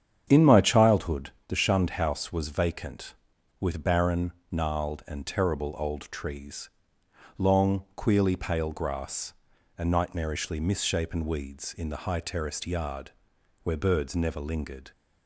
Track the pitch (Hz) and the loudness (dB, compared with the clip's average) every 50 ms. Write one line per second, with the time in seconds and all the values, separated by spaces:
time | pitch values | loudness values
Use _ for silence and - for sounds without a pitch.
0 | _ _ _ _ _ _ 139 151 160 147 123 101 87 - - 117 110 113 107 90 | _ _ _ _ _ _ 6 8 10 10 8 8 8 6 6 8 8 8 6 4
1 | - 90 78 69 69 - _ _ _ - 90 - - - 98 95 90 80 - - | 2 -2 -4 -4 -6 -12 _ _ _ -6 -4 -2 2 2 2 2 2 0 0 -2
2 | 85 78 71 - - - - 85 73 76 73 - 87 87 - - - 73 64 - | -2 -2 -2 -4 -8 -6 -6 -6 -6 -4 -2 0 0 0 -2 -6 -10 -12 -12 -14
3 | - - - _ _ _ _ _ _ _ _ _ - 90 80 82 - 90 87 87 | -18 -20 -20 _ _ _ _ _ _ _ _ _ -4 -4 -4 -2 0 2 4 4
4 | 87 87 87 87 87 85 - _ _ _ - 82 80 78 76 76 76 76 76 71 | 4 2 2 0 -2 -4 -6 _ _ _ -4 -2 -2 -2 -2 -2 -4 -4 -6 -10
5 | - - 73 71 71 - - - 95 90 78 69 73 73 76 - 76 76 76 73 | -10 -10 -10 -10 -8 -6 -2 0 0 0 0 -2 -4 -6 -4 -4 -4 -4 -4 -6
6 | - - - - - 76 71 71 69 71 - - - - _ _ _ _ _ _ | -10 -14 -14 -8 -8 -8 -8 -8 -12 -14 -14 -14 -16 -18 _ _ _ _ _ _
7 | _ _ _ _ - - _ - 95 95 95 95 95 98 98 98 95 _ _ - | _ _ _ _ -20 -20 _ 0 2 4 6 6 4 4 2 0 -4 _ _ -2
8 | - 113 104 101 98 95 92 90 - - 87 82 80 78 80 - 82 73 69 67 | 2 4 4 4 4 2 0 -2 -2 -2 -2 0 -2 -4 -4 -4 -4 -4 -4 -6
9 | 69 - - - - - _ _ _ _ _ _ _ _ _ - 85 85 87 85 | -8 -8 -10 -10 -10 -12 _ _ _ _ _ _ _ _ _ -4 -2 2 2 2
10 | 90 - - 85 80 78 78 - - - 87 76 78 90 101 - - - - 85 | 0 0 -4 -4 -4 -4 -4 -4 -4 -6 -4 -4 -2 -2 -2 -2 -2 -2 -2 -2
11 | 82 - - 85 80 80 80 73 69 67 69 69 - - - - 85 76 73 71 | -2 -2 -4 -4 -2 -2 -4 -4 -4 -8 -12 -12 -14 -14 -10 -8 -8 -6 -6 -6
12 | - 101 87 85 - - - 85 78 73 - - - 87 90 85 80 73 69 69 | -4 -4 -4 -4 -6 -6 -6 -4 -4 -4 -6 -8 -6 -4 -4 -4 -4 -4 -6 -8
13 | 65 - _ _ _ _ _ _ _ _ _ _ _ 85 82 76 95 95 90 78 | -12 -14 _ _ _ _ _ _ _ _ _ _ _ -4 -2 0 2 2 2 2
14 | 71 - - 87 82 82 78 78 73 73 80 78 73 69 67 65 65 - _ _ | 0 -2 -2 0 0 0 -2 -4 -6 -4 -4 -4 -4 -6 -10 -14 -16 -20 _ _
15 | _ _ _ _ _ | _ _ _ _ _